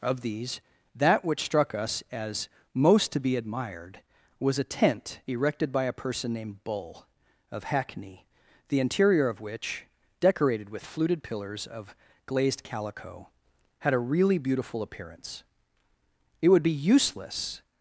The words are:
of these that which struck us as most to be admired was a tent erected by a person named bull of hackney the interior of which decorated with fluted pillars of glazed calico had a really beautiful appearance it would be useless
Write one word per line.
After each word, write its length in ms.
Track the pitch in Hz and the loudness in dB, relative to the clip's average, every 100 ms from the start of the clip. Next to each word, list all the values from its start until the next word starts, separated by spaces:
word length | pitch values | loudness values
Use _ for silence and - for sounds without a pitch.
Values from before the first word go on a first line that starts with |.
of 200 | 123 131 | -2 -2
these 400 | 117 107 123 - _ _ _ | -4 -6 -8 -10 _ _ _
that 300 | - 147 214 | 2 4 4
which 180 | 175 151 | 2 -4
struck 320 | - 151 143 | 2 2 2
us 280 | 104 110 - - | -2 -4 -6 -8
as 360 | 117 110 107 - _ _ | -8 -6 -8 -10 _ _
most 380 | 131 151 208 - | 4 6 6 4
to 80 | 147 | -2
be 140 | 131 | -2
admired 640 | 127 113 120 117 87 87 - _ _ _ _ | -2 -4 -8 -8 -12 -16 -20 _ _ _ _
was 180 | 135 135 | 0 0
a 60 | |
tent 560 | - - 190 107 - - - | -4 2 2 2 -10 -14 -8
erected 460 | 120 143 - 147 | -2 -2 0 -2
by 120 | 131 | -2
a 80 | 131 | -2
person 400 | - 131 123 120 | -4 -6 -4 -4
named 300 | 113 107 98 | -4 -6 -10
bull 440 | - 104 82 - _ _ _ _ _ | -6 -6 -6 -16 _ _ _ _ _
of 140 | 107 | -10
hackney 640 | - 143 131 - 101 90 _ _ _ _ _ | -2 -2 -2 -12 -14 -18 _ _ _ _ _
the 100 | 139 | 0
interior 500 | 127 - 202 175 131 | 2 4 4 6 2
of 120 | 104 | -2
which 460 | 107 113 - - - _ _ _ | -10 -10 -10 -10 -14 _ _ _
decorated 480 | 180 - 143 110 101 | 2 4 2 2 -4
with 160 | 104 | -10
fluted 380 | - - 160 170 | -10 -2 0 0
pillars 420 | - 110 101 104 | -4 -8 -8 -10
of 300 | - 117 101 - _ _ - | -10 -12 -14 -20 _ _ -4
glazed 360 | 131 135 127 | 0 2 0
calico 680 | - 117 104 - 90 90 92 _ _ _ _ _ | -6 -6 -6 -8 -14 -16 -20 _ _ _ _ _
had 160 | 143 | 0
a 40 | 127 | 2
really 380 | 120 160 196 185 | 2 2 4 2
beautiful 460 | 131 131 120 117 | 2 -2 -2 -6
appearance 600 | 101 - 85 82 - - _ _ _ _ _ _ _ _ _ _ | -8 -10 -14 -14 -16 -16 _ _ _ _ _ _ _ _ _ _
it 100 | 165 | 6
would 140 | 185 | 6
be 80 | 160 | 6
useless 920 | 147 151 269 - 101 90 - - - _ _ | 0 4 6 4 -4 -10 -8 -8 -12 _ _